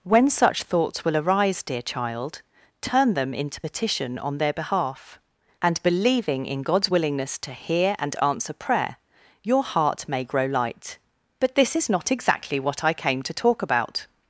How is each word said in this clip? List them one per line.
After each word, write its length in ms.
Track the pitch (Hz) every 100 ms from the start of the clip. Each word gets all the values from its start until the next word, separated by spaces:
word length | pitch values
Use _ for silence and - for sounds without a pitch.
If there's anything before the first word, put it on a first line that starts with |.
"When 280 | 180 226 269
such 320 | - 247 -
thoughts 420 | - 175 160 -
will 100 | 165
arise, 460 | 156 156 196 202 185
dear 220 | - 123
child, 580 | - 127 120 117 139 - _ _ _ _
turn 320 | - 262 269
them 220 | 160 131
into 260 | 131 147 -
petition 580 | 156 - 220 - 127 123
on 200 | 143 143
their 160 | 151
behalf, 640 | 147 156 190 135 139 - - _ _ _ _
and 220 | 175 165
believing 640 | 180 175 220 254 202 131 131
in 160 | 135
God's 260 | 135 185 196
willingness 520 | 180 156 139 135 -
to 160 | -
hear 420 | 127 - 170 185 202
and 160 | 143 -
answer 300 | 143 - -
prayer, 460 | - - 226 - - _ _ _ _
your 220 | 208 262
heart 420 | 262 170 151 - -
may 160 | 131
grow 220 | 127 139
light. 540 | 135 135 120 - - - _ _ _ _
"But 140 | 254
this 200 | - 254
is 140 | 226 -
not 240 | 185 -
exactly 480 | 240 - - - 139
what 240 | 135 139
I 80 | 156
came 300 | 165 151 131
to 100 | -
talk 300 | - 233 233
about." 440 | 151 123 113 - - _